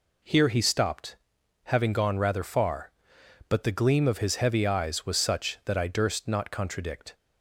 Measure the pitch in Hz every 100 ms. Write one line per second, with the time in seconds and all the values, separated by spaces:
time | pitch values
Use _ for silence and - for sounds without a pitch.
0 | _ _ - 156 147 120 - - 98 -
1 | - - _ _ _ _ - 123 117 107
2 | 104 98 98 98 - 135 98 71 - _
3 | _ - - - - 110 - 98 120 143
4 | 143 104 - - 123 110 101 98 80 78
5 | - 92 - 87 - - - 95 87 107
6 | 107 - - 104 - - 95 - 85 71
7 | - - _ _